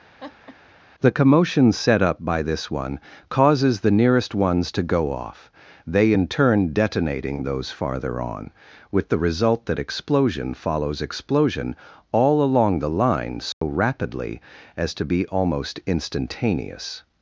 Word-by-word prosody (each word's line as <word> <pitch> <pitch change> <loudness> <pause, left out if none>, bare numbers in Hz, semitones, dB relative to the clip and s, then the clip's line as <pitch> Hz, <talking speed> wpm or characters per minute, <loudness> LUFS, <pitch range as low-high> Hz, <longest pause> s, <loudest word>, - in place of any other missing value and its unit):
The - - +6
commotion 145 - +5
set 110 -2 +3
up 85 -4 0
by 85 -2 -1
this 80 0 -4
one 70 -2 -5 0.3
causes 135 -4 +4
the 110 - +3
nearest 120 +1 +3
ones 90 -4 +1
to 100 - -2
"go 85 -4 -1
off," 60 -2 -11 0.3
they 105 +6 +4
in 95 -4 +3
turn 105 - +3
detonating 70 -9 -2
those 65 -1 -5
farther 65 -1 -5
on, - - -8 0.4
with - - -1
the - - +2
result 115 +8 +1
that - - -3
explosion 115 - -1
follows 75 +1 -4
explosion 135 - -1 0.4
all 140 +6 +4
along 120 -9 +3
the 75 -1 -3
line 60 -6 0
so 80 - -5
rapidly 75 -2 -3 0.4
as - - -3
to - - -5
be 90 +2 0
almost 90 -6 -2
instantaneous. 65 - -4
90 Hz, 135 wpm, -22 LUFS, 70-115 Hz, 0.4 s, The